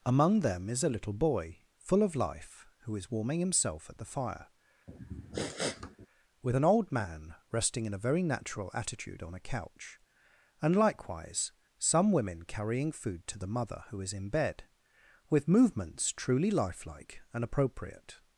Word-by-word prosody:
Among 150 - +6
them 90 - -1
is 120 +6 0
a 165 - +4
little 105 -4 -4
boy, 95 - 0 0.2
full 190 +3 +3
of 210 -5 +2
life, - - -5 0.2
who 110 - -6
is 95 -3 -9
warming 120 +8 -1
himself 175 - +2
at - - -19
the - - -10
fire, - - -6 1.9
with 125 0 +1
an 135 +4 +4
old 200 0 +5
man 85 -9 -5 0.2
resting 115 0 +1
in 105 - -5
a 100 - -8
very 150 +8 +3
natural 155 -8 -3
attitude - - -7
on 85 +1 -12
a 90 - -11
couch, - - -10 0.6
and 160 +5 +4
likewise 95 - +1 0.2
some 180 +6 +5
women 95 - 0
carrying 115 - -3
food 90 - -8
to 105 - -7
the 95 - -7
mother 120 +3 -5
who 100 -2 -9
is 95 +1 -4
in 100 -1 -8
bed, - - -1 0.6
with 150 0 +3
movements 180 - +5
truly 140 +12 +1
lifelike 100 - -4
and 120 - -5
appropriate. 130 +2 -3
120 Hz, 155 wpm, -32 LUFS, 95-160 Hz, 1.9 s, Among